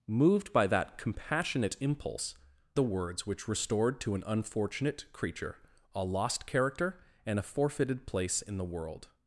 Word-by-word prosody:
Moved 175 Hz, -, +5 dB
by 100 Hz, -, +7 dB
that -, -, +1 dB
compassionate -, -, -1 dB
impulse, 145 Hz, -, -2 dB, 0.4 s
The 140 Hz, -, +6 dB
words 90 Hz, -5 st, -2 dB
which 100 Hz, -, -4 dB
restored 115 Hz, +3 st, +2 dB
to 105 Hz, -5 st, 0 dB
an 95 Hz, -, -3 dB
unfortunate 110 Hz, +6 st, -1 dB
creature -, -, -5 dB, 0.4 s
a 95 Hz, -, -1 dB
lost 95 Hz, +6 st, 0 dB
character 145 Hz, +7 st, +1 dB, 0.3 s
and 105 Hz, -1 st, 0 dB
a 100 Hz, -, 0 dB
forfeited 140 Hz, 0 st, 0 dB
place 90 Hz, -2 st, +1 dB
in 100 Hz, -1 st, -7 dB
the 95 Hz, -, -2 dB
world. 85 Hz, -2 st, -8 dB
110 Hz, 150 wpm, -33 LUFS, 95-140 Hz, 0.4 s, by